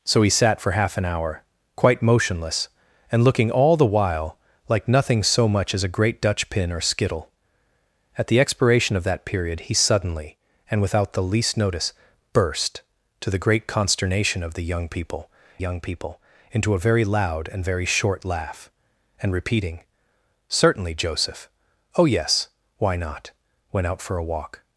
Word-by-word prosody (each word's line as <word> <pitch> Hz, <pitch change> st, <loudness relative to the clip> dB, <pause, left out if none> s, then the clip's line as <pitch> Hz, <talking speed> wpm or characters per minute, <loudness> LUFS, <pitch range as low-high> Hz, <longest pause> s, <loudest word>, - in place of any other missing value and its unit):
So 115 Hz, -, +4 dB
he 105 Hz, -, +5 dB
sat 95 Hz, -, +4 dB
for -, -, -1 dB
half -, -, 0 dB
an 95 Hz, -, -1 dB
hour, 80 Hz, -2 st, -5 dB, 0.3 s
quite 125 Hz, -1 st, +4 dB
motionless, 105 Hz, -9 st, +1 dB, 0.4 s
and 115 Hz, 0 st, +4 dB
looking 125 Hz, -3 st, +4 dB
all 145 Hz, +7 st, +5 dB
the 150 Hz, -, +6 dB
while 95 Hz, -, 0 dB, 0.3 s
like -, -, 0 dB
nothing 125 Hz, -2 st, +3 dB
so 105 Hz, +6 st, +4 dB
much 100 Hz, -1 st, 0 dB
as 100 Hz, -, -1 dB
a 95 Hz, -2 st, -4 dB
great 110 Hz, +2 st, +1 dB
Dutch 105 Hz, -1 st, 0 dB
Pin 90 Hz, -5 st, -2 dB
or 85 Hz, -2 st, -6 dB
Skittle. 85 Hz, -, -1 dB, 0.9 s
At -, -, -3 dB
the 115 Hz, -, +4 dB
expiration 120 Hz, -5 st, +4 dB
of 95 Hz, -, -3 dB
that 95 Hz, -2 st, -3 dB
period, 85 Hz, -4 st, -5 dB
he -, -, -6 dB
suddenly, 80 Hz, -4 st, +2 dB, 0.3 s
and 110 Hz, -, 0 dB
without 100 Hz, 0 st, 0 dB
the -, -, -1 dB
least 110 Hz, +5 st, 0 dB
notice, 95 Hz, -7 st, -1 dB, 0.4 s
burst -, -, 0 dB, 0.4 s
(to -, -, -5 dB
the 95 Hz, -, -1 dB
great 110 Hz, +2 st, +1 dB
consternation 100 Hz, -1 st, +1 dB
of 85 Hz, -1 st, -8 dB
the 90 Hz, -2 st, -7 dB
young 85 Hz, -1 st, -5 dB
people 90 Hz, -1 st, -9 dB, 0.3 s
young 90 Hz, -1 st, -6 dB
people) 90 Hz, -1 st, -10 dB, 0.3 s
into 105 Hz, -1 st, 0 dB
a 90 Hz, -, -3 dB
very 115 Hz, 0 st, +4 dB
loud 95 Hz, -6 st, -2 dB
and 95 Hz, -3 st, -8 dB
very 90 Hz, -1 st, -3 dB
short 95 Hz, 0 st, +1 dB
laugh; 85 Hz, -3 st, -7 dB, 0.5 s
and 100 Hz, -2 st, -2 dB
repeating, 90 Hz, -3 st, -3 dB, 0.7 s
'Certainly, 100 Hz, -, +3 dB
Joseph. 80 Hz, -, -2 dB, 0.5 s
Oh -, -, +6 dB
yes! -, -, +2 dB, 0.3 s
Why 95 Hz, -4 st, 0 dB
not?' 80 Hz, -4 st, -9 dB, 0.4 s
went 95 Hz, -3 st, -1 dB
out 95 Hz, +1 st, -4 dB
for 95 Hz, -, -6 dB
a 85 Hz, -, -4 dB
walk. 80 Hz, -2 st, -8 dB
95 Hz, 170 wpm, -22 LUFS, 85-110 Hz, 0.9 s, the